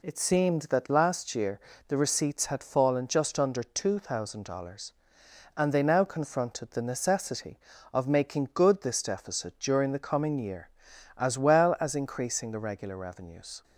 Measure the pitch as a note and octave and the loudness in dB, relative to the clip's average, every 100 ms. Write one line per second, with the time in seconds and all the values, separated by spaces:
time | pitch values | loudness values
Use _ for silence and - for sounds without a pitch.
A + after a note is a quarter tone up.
0 | - - - F#3 F#3 E3 - C3 - C#3+ | -10 -4 2 4 4 0 0 0 4 4
1 | E3+ - - B2 G2+ G2+ - - _ C#3+ | 4 0 -6 -2 -2 -4 -16 -20 _ 0
2 | D3 - D3 - - C#3 - D3 C3 B2+ | 0 0 -2 -2 -4 -6 0 4 4 2
3 | B2+ D#3+ D3+ - C3+ B2 A#2 - G3 G3+ | 0 0 0 0 -2 -2 -6 -2 -2 -2
4 | - A#2 G#2+ G#2+ G2 F2+ F2 G2+ - _ | -4 -6 -6 -10 -10 -10 -12 -14 -16 _
5 | _ _ - - - - D3 C#3+ D3 E3+ | _ _ -20 -20 -14 -2 2 4 4 4
6 | G3 E3 D3+ - A#2+ - A#2 - A#2+ B2+ | 4 -2 -4 -4 -4 -6 -6 -4 -4 -2
7 | - F#3+ - B2 D#2 - _ - - B2+ | 0 0 -2 -8 -10 -18 _ -20 -4 -2
8 | C3 C#3+ C#3+ D3+ C3+ - F3+ G3+ B2+ - | 2 2 2 -2 -4 4 4 4 0 -4
9 | - F#2+ - - F2+ _ - C3+ C#3 C#3 | -4 -6 -6 -8 -8 _ 0 2 2 -2
10 | - C#3+ D3+ C#3+ G#2+ F2+ - _ - - | -2 -2 0 -2 -4 -8 -14 _ -20 -20
11 | - - B2+ B2 C#3 D#3 F3 - D3+ D3 | -20 -4 -2 2 6 8 6 2 -2 -2
12 | C#3 - B2 - A#2 A2 G#2+ G2 G2+ F#2+ | -4 -4 -4 -4 -6 -6 -6 -6 -8 -8
13 | F#2 F2+ F2 E2+ - - _ | -10 -12 -16 -16 -16 -18 _